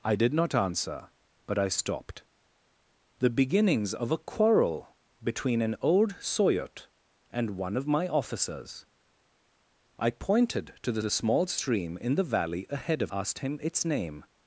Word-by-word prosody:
I 110 0 +2
did 115 +6 +3
not 165 +2 +1
answer 90 -3 -1 0.4
but 105 0 -1
I 100 - +2
stopped 95 - -3 1.0
the 125 - +4
beginnings 135 - +3
of 120 -1 -4
a 160 - +3
quarrel 215 - +2 0.3
between 120 -3 0
an 110 -1 0
old 200 +3 +4
Soyot - - 0 0.4
and 120 -3 -2
one 95 +2 -4
of 135 - -2
my 150 +4 +1
officers. 150 -7 -3 1.1
I 115 - +2
pointed 220 - +1
to 120 - -1
the 110 -1 -2
the 110 -1 -2
small 115 - +3
stream 100 - -1
in 125 +7 -1
the 195 - +3
valley 85 - -2
ahead 150 +3 -2
of - - -2
asked 100 0 -3
him 140 +2 -4
its 160 +2 0
name. 80 - -3
120 Hz, 155 wpm, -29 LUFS, 100-160 Hz, 1.1 s, the